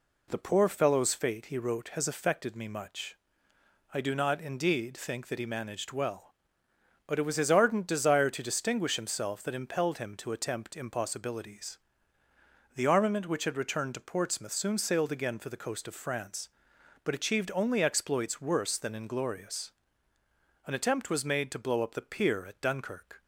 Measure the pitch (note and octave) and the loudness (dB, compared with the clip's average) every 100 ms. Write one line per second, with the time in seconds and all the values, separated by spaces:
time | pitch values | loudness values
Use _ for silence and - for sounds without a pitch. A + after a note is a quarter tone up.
0 | _ _ _ - - F#3 G3+ - D3 C#3 | _ _ _ -8 2 6 6 6 6 6
1 | B2 - C3+ A2 - C3 A#2+ A#2 - - | 4 2 0 -2 -6 -4 -2 -2 -4 -2
2 | D3 - F3+ D#3 B2+ A2 A2 G#2+ G2 - | -2 0 0 0 -4 -8 -8 -8 -8 -10
3 | - - _ _ _ _ _ _ _ C#3+ | -10 -12 _ _ _ _ _ _ _ -4
4 | C3+ C#3 C#3+ D3+ D#3 C3+ E3+ D3 A#2 C#3 | -2 2 2 2 -2 0 2 2 -2 -8
5 | - B2+ B2+ B2 A#2 A2+ G#2+ G#2 - C3 | -6 -6 -4 -4 -2 -4 -6 -8 -6 -2
6 | C3+ F#2+ - _ _ _ _ _ _ _ | -2 -4 -16 _ _ _ _ _ _ _
7 | - D3 D3+ D#3 C#3+ E3+ A3+ G#3+ F3 D#3 | -4 0 0 0 6 8 8 2 0 2
8 | C#3+ C#3+ C#3 - A#2+ - - A#3+ D#3 - | 6 6 6 0 -4 -2 0 0 0 -2
9 | A2 - G#2 G2+ - B2+ B2+ - F3 D#3+ | -4 -2 -2 -4 -6 -6 -4 0 0 0
10 | G#2+ G2+ - A2+ - A#2+ A2 D#3+ A#2+ A#2+ | -8 -8 -6 -4 -2 -4 -6 -10 -4 -2
11 | G#2+ - A#2+ A2+ G#2+ G#2 - - _ _ | -2 -4 -6 -8 -10 -12 -12 -14 _ _
12 | _ _ _ _ _ _ _ - C3 F3+ | _ _ _ _ _ _ _ 0 6 6
13 | G#3+ G#3 F3+ D#3+ D#3+ C3+ C3 D#3 C3+ A#2+ | 6 0 -2 -2 0 -2 -2 -2 -2 -6
14 | - F#3 F3 - G#2 - G3+ G#3+ - E3+ | -4 -2 0 -2 -4 -4 -2 -2 2 2
15 | D3+ C#3 C3 A2+ C3 G#2+ - G#2+ - - | 2 0 -2 -4 -8 -8 -6 -6 -8 -10
16 | - A#2+ G2 - - _ _ _ - _ | -6 -4 -6 -10 -12 _ _ _ -20 _
17 | - C#3 - A3 F#3+ F3+ A3+ A#3+ D#3 - | -4 -2 0 0 2 0 2 4 4 2
18 | - C3+ A2+ - C3+ E3 G2+ - A#2 A2 | 0 0 0 -4 2 2 2 -2 -4 -6
19 | A2 B2 C3 F#2+ G2+ - - _ _ _ | -4 -2 -2 -4 -6 -8 -8 _ _ _
20 | _ _ _ _ _ _ - F3 B3 C4+ | _ _ _ _ _ _ -6 0 2 0
21 | - D#3 C#3+ C#3+ C#3 C3 C3 A#2+ A2+ - | 0 -2 2 0 0 -4 0 2 0 -4
22 | - - G3 G2 F#2 - C3 C#3 - F#2 | -10 0 2 2 -4 -2 -2 0 -6 -12
23 | _ - | _ -20